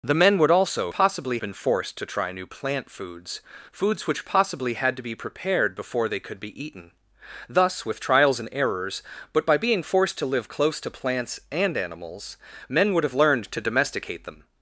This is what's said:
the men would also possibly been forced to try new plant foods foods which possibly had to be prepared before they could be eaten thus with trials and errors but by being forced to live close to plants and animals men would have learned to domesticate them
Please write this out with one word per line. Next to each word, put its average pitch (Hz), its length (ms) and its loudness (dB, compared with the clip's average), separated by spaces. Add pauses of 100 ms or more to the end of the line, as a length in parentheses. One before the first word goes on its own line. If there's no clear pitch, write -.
the 143 120 0
men 185 240 6
would 151 100 6
also 165 440 2
possibly 131 500 0
been 101 160 -6
forced 104 440 -2
to 117 80 -6
try 92 260 -4
new 92 140 -10
plant 135 440 -6
foods 90 500 -12 (300)
foods 208 360 -2
which - 180 -2
possibly 131 500 0
had 131 220 0
to 127 60 -10
be 117 120 -8
prepared 120 600 -2
before 110 340 -2
they 101 120 -2
could 98 200 -12
be 107 240 -10
eaten 85 280 -14 (580)
thus 180 340 2
with 110 160 -2
trials 135 400 4
and 113 100 -6
errors 98 520 -2 (320)
but 156 100 4
by 151 140 4
being 214 240 2
forced 190 360 2
to 147 80 -2
live 131 220 -2
close 151 320 0
to 120 100 -6
plants 127 480 -4 (120)
and 170 260 -2
animals 87 600 -8 (300)
men 185 260 4
would 156 100 4
have 123 100 -2
learned 135 380 4
to - 80 -6
domesticate 117 640 -2
them 78 200 -14 (160)